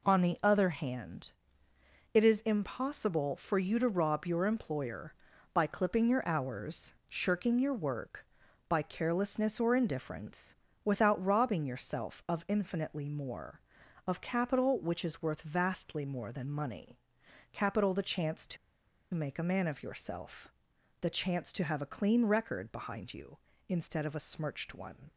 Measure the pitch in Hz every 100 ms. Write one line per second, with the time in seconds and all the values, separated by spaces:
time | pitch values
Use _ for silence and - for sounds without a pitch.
0 | 196 190 175 170 202 208 185 156 135 123
1 | 82 87 - _ _ _ _ _ _ -
2 | _ 220 226 214 226 208 196 - 269 294
3 | 208 160 143 - - 196 185 226 240 180
4 | 156 151 175 170 196 220 - 151 127 95
5 | 156 - - - _ 180 156 - 180 226
6 | 233 254 - 156 131 107 92 - - -
7 | _ - - 175 233 240 269 247 151 117
8 | - - - _ - _ _ 160 - -
9 | 165 170 202 - 214 - 233 247 226 131
10 | - 82 104 - - - _ _ 214 196
11 | 214 202 190 208 240 185 143 123 - 135
12 | 104 - - 165 - 208 185 165 156 156
13 | 143 147 135 98 65 - _ - - -
14 | - 175 - 240 240 254 262 254 165 170
15 | 165 - 160 156 156 170 180 185 - 151
16 | 139 131 107 131 131 147 143 87 - -
17 | _ _ - - - - 202 214 202 185
18 | - - 156 - - - _ _ _ _
19 | _ 170 143 151 170 190 175 135 - -
20 | - 90 - - - _ _ _ _ _
21 | 170 - 190 175 - - 151 151 143 -
22 | 202 240 226 214 - 95 107 113 - 110
23 | 90 - - 156 _ _ - 175 - 160
24 | 151 147 - - 151 - - - 92 -
25 | 143